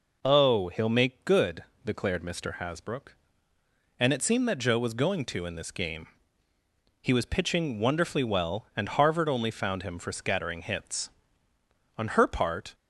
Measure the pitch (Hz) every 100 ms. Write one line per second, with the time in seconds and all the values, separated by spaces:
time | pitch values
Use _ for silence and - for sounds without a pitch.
0 | _ _ 131 147 139 110 90 - 113 117
1 | 127 _ - 190 101 80 - _ - -
2 | 101 90 87 85 85 - 87 85 - 123
3 | - _ _ _ _ _ _ _ _ _
4 | 123 147 - 240 240 143 123 117 120 113
5 | 151 196 120 95 87 82 80 - 85 80
6 | - _ _ _ _ _ _ _ _ _
7 | - 123 113 - 180 175 160 107 113 156
8 | 170 156 120 98 85 101 _ - 101 -
9 | 147 160 156 127 113 - 104 95 98 87
10 | - - - 95 85 85 92 92 - -
11 | - _ _ _ _ _ _ _ _ -
12 | 110 - 240 - 87 85 - -